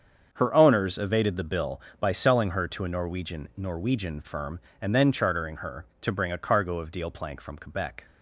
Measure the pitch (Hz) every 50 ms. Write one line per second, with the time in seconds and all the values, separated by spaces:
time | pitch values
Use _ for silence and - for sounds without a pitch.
0 | _ _ _ _ _ _ _ - 127 117 127 156 160 147 120 104 95 92 - -
1 | 101 95 113 110 107 104 90 90 85 78 92 87 76 67 69 - - - - _
2 | - 98 92 - - 135 127 120 107 95 85 95 90 85 - - 98 90 87 90
3 | 90 87 87 92 90 - 90 78 73 - _ 98 98 95 87 85 90 120 131 113
4 | 95 87 76 73 - - - 76 71 71 82 87 _ - _ _ - 98 107 131
5 | 139 139 127 - - 95 87 85 80 80 78 - - 80 62 67 - _ _ _
6 | - - 101 101 95 87 87 87 - - 117 104 95 87 87 85 80 80 82 90
7 | 82 82 - - 80 76 71 - - - 76 - - 78 - 95 87 73 - -
8 | - _ _ _